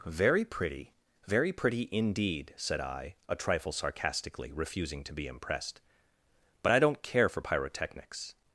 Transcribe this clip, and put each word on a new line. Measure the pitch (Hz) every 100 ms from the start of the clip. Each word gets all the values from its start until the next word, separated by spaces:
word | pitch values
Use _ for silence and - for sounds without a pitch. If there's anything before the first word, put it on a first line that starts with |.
"Very | - 82 104 180
pretty | 226 - 85 69 65 _ _ _ -
very | 107 170
pretty | 180 123 117 120
indeed," | 110 110 101 101 78 71 -
said | - 73
I, | 67 67 65 - -
a | 87
trifle | - 87 80
sarcastically, | - 73 - 76 - - - 64
refusing | 71 80 95 80 73
to | 69
be | 76 69
impressed, | 64 - - - - _ _ _ _ _ _ _ _
"but | -
I | 123
don't | 151 143
care | - 127 107
for | -
pyrotechnics. | - 76 69 - 80 - - - - - _